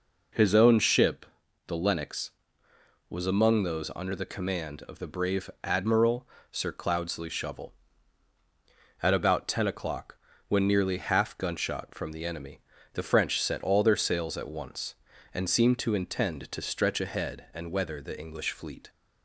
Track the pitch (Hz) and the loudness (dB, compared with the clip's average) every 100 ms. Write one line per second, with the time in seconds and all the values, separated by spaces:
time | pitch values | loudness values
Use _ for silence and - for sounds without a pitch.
0 | _ _ _ - 104 104 120 113 - - | _ _ _ 2 6 8 8 8 4 4
1 | 95 71 - _ _ _ - 85 95 85 | 4 2 -18 _ _ _ -6 0 0 0
2 | 71 - - _ _ _ _ _ _ _ | -4 -10 -12 _ _ _ _ _ _ _
3 | _ 87 90 98 110 113 92 80 76 - | _ -4 0 4 4 4 2 -2 -6 -6
4 | 92 92 95 - 95 92 78 73 - - | -4 -4 -6 -4 -4 -4 -6 -10 -12 -10
5 | - 90 90 95 - - - 92 101 113 | -8 -2 0 0 -4 -12 -2 0 2 2
6 | 117 120 - - _ - 87 - - 87 | 2 0 -8 -20 _ -8 -6 -4 -2 -2
7 | 85 - 82 - 76 73 73 _ _ _ | -2 -6 -6 -6 -6 -8 -14 _ _ _
8 | _ _ _ _ _ _ _ _ _ _ | _ _ _ _ _ _ _ _ _ _
9 | 90 95 95 92 - - 104 - 85 69 | 2 2 2 2 0 -2 -2 -2 -6 -6
10 | - - _ _ _ 101 98 101 95 90 | -10 -20 _ _ _ 2 4 4 2 -2
11 | - 98 107 - 90 82 - 78 - - | 0 0 0 -4 -4 -4 -4 -6 -8 -8
12 | 80 80 85 80 67 - _ - - - | -8 -6 -6 -6 -10 -14 _ -20 -10 -8
13 | - 113 85 - - 76 - 98 107 104 | 4 4 4 -2 -2 -2 2 4 4 4
14 | - 87 80 78 62 78 67 - - - | 2 0 -2 -6 -8 -8 -10 -10 -12 -14
15 | _ - - - 95 - 120 123 - 101 | _ -20 -8 -4 -2 4 4 4 0 -2
16 | 92 - 101 76 - - - - 101 - | -2 -2 -2 -2 -10 -10 -8 0 0 0
17 | 92 101 80 65 - 82 85 95 85 73 | -4 -2 -4 -8 -12 -10 -4 -2 -2 -6
18 | 69 - - 78 - - 80 - - _ | -8 -10 -8 -6 -8 -6 -10 -10 -16 _
19 | _ _ | _ _